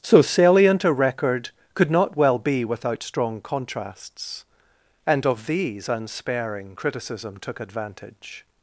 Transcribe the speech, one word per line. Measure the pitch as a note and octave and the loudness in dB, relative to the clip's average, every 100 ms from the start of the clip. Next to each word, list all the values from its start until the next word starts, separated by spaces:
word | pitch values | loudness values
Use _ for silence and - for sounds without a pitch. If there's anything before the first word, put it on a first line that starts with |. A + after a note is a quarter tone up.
So | - G3+ | 8 6
salient | C#3 - F3 F#3+ G3 F#3+ | 8 6 6 8 6 4
a | F#3 | 2
record | C3 C3+ C3 C3+ B2 - _ _ | 2 0 0 -2 -2 -6 _ _
could | - D3+ | -2 2
not | E3 G3 D3 | 2 0 2
well | C#3 B2 | 2 2
be | C#3+ C3+ | 0 -2
without | A2+ A2+ B2 A2+ | -2 -4 -4 -6
strong | - - A#2 A2 | -6 -4 -4 -4
contrasts, | - C#3 C3 A#2 G2 G2 - - - - _ _ _ _ _ _ | -8 -8 -6 -10 -10 -14 -20 -16 -14 -16 _ _ _ _ _ _
and | - C#3+ | -2 0
of | C3+ A2+ A2 | 0 -2 -4
these | E3 E3 G2+ F#2+ | -4 -4 -6 -6
unsparing | A2+ A2 - - B2 A2+ G#2 G2 | -6 -6 -10 -6 -4 -4 -8 -12
criticism | F#2+ D3+ C3 - A2+ A2 G2 | -6 -6 -6 -10 -10 -10 -12
took | - A#2+ | -12 -10
advantage. | G#2+ A2 G#2+ F#2+ G#2 G#2 - - _ _ | -10 -8 -10 -12 -18 -18 -20 -20 _ _